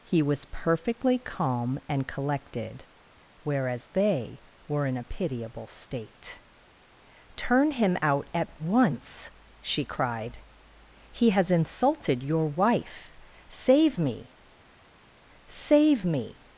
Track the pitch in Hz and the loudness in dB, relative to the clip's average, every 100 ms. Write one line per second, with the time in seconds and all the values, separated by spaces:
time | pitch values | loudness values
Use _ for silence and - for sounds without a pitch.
0 | - 170 143 147 - - 165 165 - 233 | 0 2 2 -2 -4 -4 0 0 -2 -2
1 | 254 254 - - 151 123 120 135 - 139 | 0 0 -4 -4 0 0 -2 -4 -4 -4
2 | 135 - 139 143 - 120 104 120 - - | -4 -4 -2 -4 -4 -8 -8 -12 -20 -20
3 | - - - - 151 143 131 123 - 185 | -20 -20 -20 -10 -4 -2 -2 -6 -4 0
4 | 208 151 110 131 - - - 147 139 127 | 2 0 -4 -12 -20 -20 -6 -2 0 -2
5 | 120 - 175 123 113 117 110 - - 127 | -6 -4 -4 -4 -8 -10 -12 -14 -10 -10
6 | 107 - - - - - - _ _ - | -10 -14 -14 -14 -20 -20 -20 _ _ -20
7 | - - - - - 247 302 254 196 180 | -20 -20 -16 -10 0 2 2 2 2 2
8 | 156 143 - 170 202 - 156 233 220 113 | 0 0 -2 -4 -4 -6 0 2 2 0
9 | - - - - - - - - 135 - | -8 -10 -12 -14 -20 -14 -6 -4 -4 -4
10 | 127 113 113 - - - - - - - | -4 -4 -8 -12 -20 -20 -20 -20 -20 -20
11 | - - 233 196 175 170 160 - 262 311 | -20 2 4 4 2 2 2 2 0 2
12 | - 127 135 160 156 147 214 240 - - | -2 -2 0 -2 -2 2 2 2 -2 -16
13 | - - - - - - - 277 320 175 | -18 -20 -20 -20 -12 -2 4 6 6 2
14 | 147 104 - - - - - - - - | -2 -2 -12 -20 -20 -20 -20 -20 -20 -20
15 | - - - - - - - 294 302 262 | -20 -20 -20 -20 -12 -8 4 6 6 4
16 | 180 147 104 - - | 2 -2 -4 -12 -20